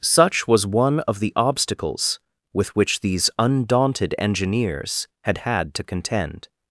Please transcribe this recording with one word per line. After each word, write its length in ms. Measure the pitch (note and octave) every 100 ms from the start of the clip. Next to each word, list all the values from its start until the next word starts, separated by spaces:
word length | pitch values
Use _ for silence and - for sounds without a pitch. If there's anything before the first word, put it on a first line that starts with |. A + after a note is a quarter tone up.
Such 460 | - - F3 - -
was 180 | A2+
one 360 | G2 G#2+ C3+ D3+
of 180 | - G2+
the 140 | G#2+
obstacles 840 | - B2 C#3 - - D#2 - - - _ _ _
with 220 | - G2
which 260 | G#2 G2+ -
these 280 | G2+ F#2 - -
undaunted 720 | A#2 C3+ A2+ B2 C3+ C3 F#2+ -
engineers 920 | G#2 G2 F#2+ A2 G#2+ C#2+ - - - _
had 180 | - -
had 340 | A#2+ G#2+ D#2+
to 80 | -
contend. 680 | - F2+ - A2 D#2 - - _ _